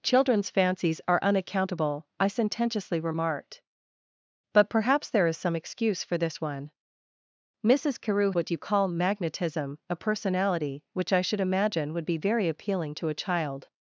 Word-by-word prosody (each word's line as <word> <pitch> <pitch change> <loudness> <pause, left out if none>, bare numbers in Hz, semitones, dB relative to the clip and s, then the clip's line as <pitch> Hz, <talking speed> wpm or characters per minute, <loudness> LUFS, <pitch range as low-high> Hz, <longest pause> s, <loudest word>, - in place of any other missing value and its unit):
"Children's 250 -6 +4
fancies 185 -4 +1
are 180 -1 +5
unaccountable," 185 -6 0
I 195 - +4
sententiously 210 -3 -1
remarked; 165 -2 -3 0.9
"but 210 -2 +7
perhaps 245 +7 +2
there 195 -7 +4
is 165 -1 -1
some 175 -2 -1
excuse 205 +4 -2
for 175 - -2
this 165 -2 -3
one. 145 -1 -5 0.9
Missus 265 +4 +3
Carew 205 -2 +1
what 170 -3 0
you 170 - -1
call 200 +1 +1
magnetism 170 -5 -2
a 175 - -2
personality 185 -8 -1
which 185 +1 -2
I 185 -1 +5
should 200 +2 -1
imagine 185 -5 0
would 170 -1 -4
be 170 0 0
very 200 +4 +1
appealing 165 -2 -3
to 160 0 -3
a 155 - -2
child. 150 -5 -3
185 Hz, 150 wpm, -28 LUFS, 160-205 Hz, 0.9 s, but